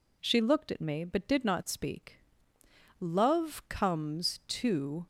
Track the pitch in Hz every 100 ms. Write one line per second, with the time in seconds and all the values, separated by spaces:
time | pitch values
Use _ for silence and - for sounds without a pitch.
0 | _ _ - 233 220 208 - - 156 147
1 | 175 196 - 277 220 175 - - 143 -
2 | - - _ _ _ _ _ - - _
3 | 175 175 240 339 320 - _ - 196 165
4 | 151 156 175 - - - 247 165 139 156